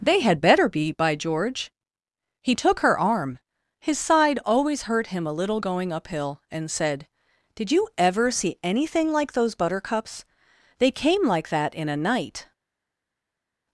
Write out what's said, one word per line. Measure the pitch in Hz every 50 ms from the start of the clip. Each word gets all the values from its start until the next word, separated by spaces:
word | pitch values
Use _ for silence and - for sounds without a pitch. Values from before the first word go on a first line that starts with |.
| 202
"They | 294 359 403
had | 269 220 170 143
better | - 175 262 359 349 190
be, | - 156 151 156
by | - - 160 160 151
George!" | 147 - 165 160 156 190 247 262 - - - _ _ _ _ _ _ _ _ _ _ _ _ _ _
He | _ 254 247
took | - - 349 381 -
her | - 262 202
arm, | - 160 196 233 202 143 135 123 - _ _ _ _ _ _ _ _
his | - - 294 -
side | - - 330 311 302 294 285 240 -
always | 208 220 262 285 302 294 262
hurt | - 214 226 226 226
him | - 190 180 165
a | 151
little | 151 156 185 196 214
going | 220 202 190 180 180 185 185
uphill, | 160 165 _ - 180 147 143 139 143 - _ _
and | - 160 160 160
said: | - - 170 151 143 139 151 _ _ _ _ _ _ _ _ _ _
"Did | - 226 196
you | 294 359 427 - _
ever | - 175 180 185 214 240 247
see | 240 - - 175 - _
anything | - 175 190 247 302 311 - 339 320 320
like | 302 302 294 -
those | - 262 233 226 -
buttercups? | - 175 165 180 196 - - 233 220 - - - - - _ _ _ _ _ _ _ _ _ _
They | _ 247 269
came | - - - 302 359 415 381
like | 247 180 160 156 -
that | 175 151 151 -
in | - - 156 151
a | 147
night." | 143 156 190 254 233 151 - _ - - _ _ _ _ _ _ _ _ _ _ _ _ _ _ _ _ _ _ _ _ _ _ _ _ _